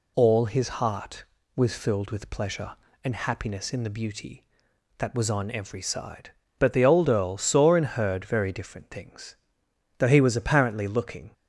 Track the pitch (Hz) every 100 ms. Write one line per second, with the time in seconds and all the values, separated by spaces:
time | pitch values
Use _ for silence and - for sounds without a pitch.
0 | _ - 117 113 117 131 120 - 117 98
1 | - - - _ _ - 123 - - 101
2 | 101 107 - - 101 - 101 - _ _
3 | 135 107 - 117 110 98 - 131 113 104
4 | 110 101 - 131 _ _ _ _ _ -
5 | 113 123 110 101 98 117 98 95 - -
6 | - - - _ _ _ 131 135 127 170
7 | 156 107 92 98 - 143 151 175 143 -
8 | 104 95 - 113 98 92 95 - - 98
9 | - - - - _ _ _ _ _ _
10 | 123 143 131 117 110 151 123 107 101 113
11 | - - - _